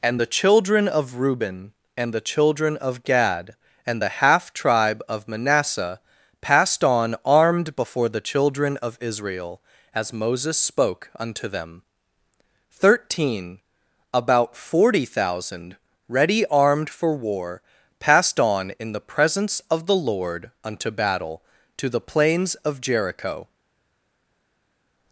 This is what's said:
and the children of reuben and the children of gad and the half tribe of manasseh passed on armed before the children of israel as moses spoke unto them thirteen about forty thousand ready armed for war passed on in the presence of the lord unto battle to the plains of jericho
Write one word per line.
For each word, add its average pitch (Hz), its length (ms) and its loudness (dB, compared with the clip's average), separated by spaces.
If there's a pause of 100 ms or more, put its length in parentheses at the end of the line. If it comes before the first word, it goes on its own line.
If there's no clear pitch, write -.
and 120 160 0
the 117 80 2
children 208 600 2
of 135 280 -2
reuben 110 560 -4 (240)
and 120 180 -4
the 110 80 -4
children 151 560 0
of 127 260 -6
gad 104 500 0 (320)
and 117 160 -4
the 104 80 0
half 151 440 2
tribe 110 560 0
of 107 180 -8
manasseh 113 720 -2 (400)
passed 160 440 2
on 117 400 2
armed 160 500 4
before 120 340 -2
the 107 120 -4
children 143 560 0
of 117 240 -8
israel 98 600 -8 (320)
as 110 200 -6
moses 123 440 -4
spoke - 640 -2
unto 113 300 -8
them 87 340 -10 (880)
thirteen 120 880 0 (560)
about 120 420 2
forty 190 480 2
thousand 90 720 -4 (320)
ready 170 380 2
armed 147 440 2
for 160 260 -2
war 95 440 -6 (380)
passed 160 400 4
on 98 400 2
in 113 140 -8
the 104 80 -6
presence 165 680 -2
of 165 200 -2
the 202 80 2
lord 95 560 -4 (100)
unto 107 300 -8
battle 92 500 -4 (340)
to 131 140 -4
the 117 100 -2
plains 165 540 0
of 143 260 -6
jericho 101 680 -4 (1600)